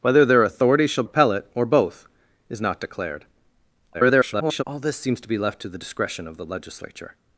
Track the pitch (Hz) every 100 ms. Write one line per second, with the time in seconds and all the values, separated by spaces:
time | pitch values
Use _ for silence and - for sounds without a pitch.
0 | 123 135 131 123 104 - 127 143 147 -
1 | 110 151 135 101 - 120 117 143 90 -
2 | _ _ _ _ _ 113 107 85 - -
3 | 87 73 _ _ _ _ _ _ _ 87
4 | 123 131 - 104 156 - 135 143 147 143
5 | 131 123 110 110 104 - 104 87 - -
6 | 101 - 82 80 82 92 - - - -
7 | 85 _ _